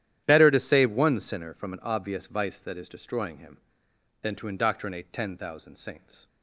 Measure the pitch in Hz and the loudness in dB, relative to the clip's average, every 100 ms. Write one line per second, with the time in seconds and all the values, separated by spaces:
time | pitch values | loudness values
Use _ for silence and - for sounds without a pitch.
0 | _ _ - 156 156 135 - 139 127 107 | _ _ 4 8 8 6 4 4 4 2
1 | 156 117 - 95 82 80 98 90 117 110 | 2 2 -4 -8 -8 -10 -10 -8 -4 -4
2 | 95 95 - 104 101 - - 87 - - | -4 -8 -6 -4 -4 -6 -12 -12 -12 -16
3 | - 120 95 76 78 73 _ _ _ _ | -8 -6 -6 -10 -20 -20 _ _ _ _
4 | _ _ 107 101 110 95 113 101 104 90 | _ _ -8 -6 -8 -2 -2 0 -8 -10
5 | - - 104 90 90 80 - 73 - 80 | -10 -8 -6 -8 -12 -12 -16 -14 -14 -14
6 | _ - _ _ | _ -20 _ _